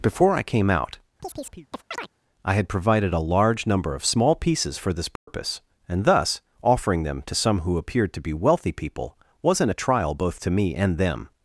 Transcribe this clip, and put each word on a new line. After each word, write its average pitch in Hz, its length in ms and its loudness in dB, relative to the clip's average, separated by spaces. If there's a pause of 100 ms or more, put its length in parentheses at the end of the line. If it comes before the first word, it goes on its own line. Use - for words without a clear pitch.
Before 180 320 4
I 143 80 0
came 101 300 2
out, 78 260 0 (1500)
I 95 80 0
had 98 160 0
provided 101 460 2
a 82 40 2
large 98 460 2
number 90 300 0
of 65 100 -10
small 127 300 2
pieces - 420 -2
for 95 160 -2
this 82 160 -4
purpose, - 540 -10 (260)
and 92 160 0
thus 160 380 2 (200)
offering 107 400 2
them 69 200 -4
to - 120 -10
some 101 260 2
who 87 180 0
appeared 101 340 -2
to - 80 -8
be 76 140 -6
wealthy 98 380 0
people - 440 -10 (240)
wasn't 160 300 2
a 95 60 0
trial 90 420 0
both 87 240 -2
to 92 100 -2
me 92 240 2
and 90 240 0
them. 80 300 -2 (160)